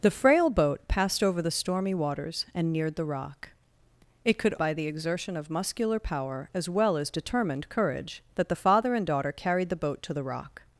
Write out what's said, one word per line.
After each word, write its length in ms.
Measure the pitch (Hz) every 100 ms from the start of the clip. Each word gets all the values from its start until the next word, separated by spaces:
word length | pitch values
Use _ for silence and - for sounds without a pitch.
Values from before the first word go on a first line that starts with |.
The 100 | 202
frail 380 | - 262 320 330
boat 380 | 185 147 143 -
passed 340 | - 190 -
over 220 | 196 175
the 80 | 165
stormy 420 | - - 185 190
waters 540 | 185 147 143 147 - -
and 180 | 185 165
neared 220 | 160 160
the 100 | 156
rock. 440 | 156 139 139 139 - _ _ _ _ _ _ _
It 140 | 233 -
could 160 | 214 -
by 160 | 156
the 140 | 160 151
exertion 500 | 156 165 175 - 170
of 120 | 151
muscular 500 | 160 190 - 220 220
power 500 | - 147 135 131 -
as 140 | 185 175
well 300 | 185 220 160
as 120 | 147
determined 600 | 160 - 247 202 135 -
courage 520 | - 180 131 - - _
that 160 | - 175
the 120 | 170
father 320 | 190 208 247
and 120 | 240 165
daughter 260 | 143 139
carried 380 | - 185 180 180
the 60 | 175
boat 260 | 147 139
to 120 | -
the 100 | 147
rock. 420 | 131 123 139 - _